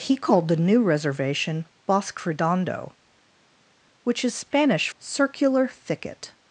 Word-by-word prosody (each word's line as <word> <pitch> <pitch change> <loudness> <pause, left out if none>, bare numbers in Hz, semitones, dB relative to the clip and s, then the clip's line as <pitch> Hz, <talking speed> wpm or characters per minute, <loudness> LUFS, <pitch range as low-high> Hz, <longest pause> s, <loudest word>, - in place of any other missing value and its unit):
He 270 - +2
called 190 -10 +2
the 170 - +3
new 190 +9 +4
reservation 150 - -1 0.2
Bosque 195 0 -1
Redondo, 170 +2 -2 1.1
which 245 +1 -1
is 245 - -1
Spanish 290 0 +2
circular 275 -2 +1
thicket. - - -9
195 Hz, 110 wpm, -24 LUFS, 165-260 Hz, 1.1 s, new